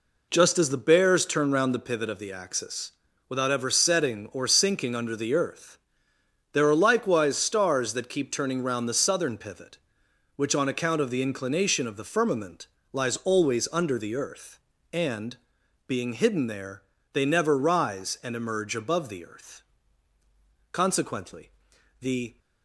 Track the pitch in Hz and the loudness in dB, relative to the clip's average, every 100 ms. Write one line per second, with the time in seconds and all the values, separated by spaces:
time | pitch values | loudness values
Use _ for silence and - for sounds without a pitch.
0 | _ _ _ 165 175 - 151 135 160 170 | _ _ _ 4 4 4 0 0 6 6
1 | 185 180 - 160 143 135 131 120 - 117 | 8 4 2 0 2 2 2 0 -4 -6
2 | 107 98 101 95 90 - - - - _ | -4 -6 -10 -12 -8 -8 -8 -12 -12 _
3 | _ _ _ 131 135 139 127 - - 170 | _ _ _ -2 0 0 0 2 4 4
4 | 143 107 104 135 127 - 196 202 127 120 | 2 -2 -8 -6 2 2 2 0 -4 -4
5 | 117 110 113 156 120 - - - _ _ | -4 -4 0 0 0 -6 -20 -20 _ _
6 | _ _ _ _ _ 143 147 151 208 233 | _ _ _ _ _ 2 4 6 4 4
7 | 220 165 151 127 - 220 190 135 113 117 | 2 4 2 0 0 2 2 2 0 -6
8 | 117 147 131 - 139 131 127 123 120 113 | -6 -8 -6 -4 -4 -2 -2 -2 -2 0
9 | - 190 156 107 101 90 85 - _ _ | 0 0 -2 -6 -12 -14 -20 -20 _ _
10 | _ _ _ - 139 151 139 127 165 160 | _ _ _ -4 0 2 0 0 0 0
11 | 131 127 131 131 127 156 196 - 120 104 | 0 0 -2 -4 -4 -2 0 0 -4 -8
12 | 110 214 233 127 95 - - _ _ 135 | -6 -2 0 -2 -6 -14 -20 _ _ -2
13 | 127 - 190 190 151 120 - 165 170 120 | -2 -2 2 4 4 2 0 -2 0 -2
14 | 104 123 123 - - - _ _ _ 170 | -2 -6 -6 -10 -20 -20 _ _ _ -4
15 | 160 110 113 - _ _ _ _ - 127 | -2 -4 -8 -12 _ _ _ _ -6 -4
16 | 120 113 233 190 120 104 98 101 _ _ | -4 0 0 2 -2 -6 -12 -14 _ _
17 | _ 143 139 170 156 139 151 175 131 95 | _ -2 2 2 4 2 4 2 0 -4
18 | 95 - 127 117 113 107 104 117 107 175 | -8 -8 -8 -6 -4 -4 -4 -6 -2 -4
19 | 139 92 80 - - - _ _ _ _ | -4 -12 -14 -20 -20 -20 _ _ _ _
20 | _ _ _ _ _ _ _ - 185 185 | _ _ _ _ _ _ _ -2 0 0
21 | - 110 90 82 - _ _ _ _ _ | -4 -8 -10 -18 -20 _ _ _ _ _
22 | 127 127 117 _ _ _ | -4 -4 -6 _ _ _